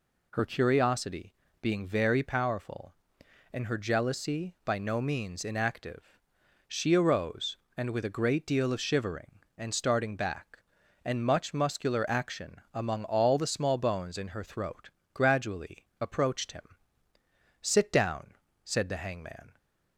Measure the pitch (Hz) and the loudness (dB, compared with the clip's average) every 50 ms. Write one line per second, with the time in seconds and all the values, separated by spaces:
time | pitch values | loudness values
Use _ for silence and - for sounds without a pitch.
0 | _ _ _ _ _ _ - - 113 - - - 127 123 131 139 123 123 123 123 | _ _ _ _ _ _ -2 -2 -2 0 2 2 4 6 6 6 4 4 2 0
1 | - 98 90 82 - - _ _ _ _ _ _ - 113 107 101 98 92 101 107 | -4 -6 -8 -8 -10 -12 _ _ _ _ _ _ -2 0 0 0 -4 0 2 2
2 | 110 110 120 131 139 - - 127 127 123 113 101 - - - - - - _ _ | 4 4 4 2 0 0 -2 0 0 0 -2 -4 -8 -12 -12 -12 -14 -16 _ _
3 | _ _ _ _ - _ _ _ _ _ - 127 120 104 120 107 104 113 113 113 | _ _ _ _ -20 _ _ _ _ _ -8 -6 -4 -2 -4 -4 0 2 2 4
4 | 120 123 131 - - - 147 156 175 185 - _ _ - 104 101 101 107 110 117 | 4 2 -2 -2 -4 -4 -4 -4 -4 -8 -12 _ _ -2 -2 -2 0 -2 0 0
5 | 127 139 147 131 110 95 90 92 - 110 110 110 113 117 - - - 82 - - | 0 0 -2 -2 -4 -6 -8 -8 -6 -4 -2 0 -2 -2 -2 -6 -10 -10 -12 -12
6 | _ _ _ _ _ _ _ _ _ _ _ _ _ _ - - - 156 170 180 | _ _ _ _ _ _ _ _ _ _ _ _ _ _ -8 -2 2 4 4 6
7 | 175 165 139 101 85 82 85 - - - - _ _ _ _ - 123 120 113 120 | 6 6 4 4 2 -4 -6 -8 -8 -8 -8 _ _ _ _ -6 -4 -2 -2 -2
8 | 110 107 101 - 113 120 135 156 _ - 143 131 131 127 127 113 - - 151 143 | -4 -4 -2 0 2 2 2 0 _ 0 0 2 2 2 0 -2 0 0 0 2
9 | 113 98 85 - - _ _ - _ _ _ - 113 113 107 - - 127 117 117 | 0 -2 -6 -6 -12 _ _ -20 _ _ _ -10 -8 -6 -6 -2 2 2 2 2
10 | 113 107 104 95 101 92 82 - - _ - _ _ _ _ _ _ _ _ _ | 0 -2 -4 -2 -2 -2 -2 -6 -12 _ -20 _ _ _ _ _ _ _ _ _
11 | _ 123 123 123 117 123 135 170 - - - 147 143 143 - - - 135 123 117 | _ -4 -2 0 4 4 2 2 2 -4 -2 0 0 0 -2 -2 -2 0 0 0
12 | 110 - 117 123 - - - - 82 - - - _ _ - 117 117 113 113 107 | 0 0 0 -2 -2 -4 -10 -12 -12 -14 -14 -20 _ _ -8 -4 -2 -2 -2 -4
13 | 107 - 110 110 113 123 135 143 160 147 - - 147 139 135 123 127 120 104 95 | -4 0 2 6 6 6 6 4 2 -2 -2 0 2 2 2 2 2 0 0 0
14 | 90 87 87 101 98 90 85 110 95 - - - 101 85 - - - - _ _ | -4 -6 -6 -8 -8 -6 -8 -8 -10 -8 -6 -4 -4 -4 -6 -10 -18 -20 _ _
15 | _ _ _ - 131 131 135 131 120 113 95 87 78 - - - _ _ _ _ | _ _ _ 2 4 4 4 2 0 -4 -6 -8 -10 -12 -14 -18 _ _ _ _
16 | 113 - - - 139 131 127 - - - - - _ - - _ _ _ _ _ | -8 -4 0 0 0 0 0 -4 -8 -8 -10 -16 _ -18 -20 _ _ _ _ _
17 | _ _ _ _ _ _ _ _ _ _ _ _ - - - 208 202 - - 139 | _ _ _ _ _ _ _ _ _ _ _ _ -4 4 4 4 4 4 2 2
18 | 107 87 76 73 - - - _ _ _ _ _ _ - - 117 101 90 95 85 | 2 2 -2 -6 -10 -16 -20 _ _ _ _ _ _ -2 -2 -2 0 -2 -4 -8
19 | 92 98 90 87 80 78 - - - - _ _ _ _ _ _ _ _ _ | -8 -10 -10 -10 -12 -14 -14 -14 -18 -20 _ _ _ _ _ _ _ _ _